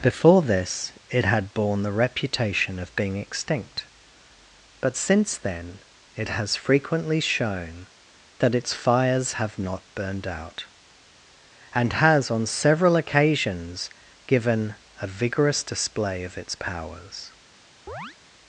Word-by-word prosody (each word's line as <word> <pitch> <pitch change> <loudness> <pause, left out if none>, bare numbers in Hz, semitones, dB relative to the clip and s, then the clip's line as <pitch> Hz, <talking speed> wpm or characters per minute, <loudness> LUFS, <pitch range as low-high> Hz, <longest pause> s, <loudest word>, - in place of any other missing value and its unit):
Before 165 +8 +7
this 95 - -1 0.2
it 125 -1 +2
had 105 -3 +1
borne 105 -2 0
the 105 - -2
reputation 115 -4 0
of 90 0 -11
being 100 -2 -2
extinct, 100 - -5 1.0
but 130 -1 -1
since 210 +2 +3
then 90 0 -8 0.4
it 110 -2 -5
has 105 -2 -1
frequently 155 +3 +1
shown 90 - -2 0.5
that 125 -2 +3
its 120 - -1
fires 130 +1 +2
have 110 -1 -4
not 95 -1 -6
burned 95 -2 -6
out, 85 -2 -9 1.1
and 120 -3 +1
has 150 +1 +5
on 115 -1 -1
several 155 - +4
occasions 140 - +1 0.4
given 115 -4 +1 0.3
a 100 - -5
vigorous 125 +9 +1
display 95 -4 -3
of 90 - -11
its - - -6
powers. - - -10
110 Hz, 115 wpm, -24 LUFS, 95-135 Hz, 1.1 s, Before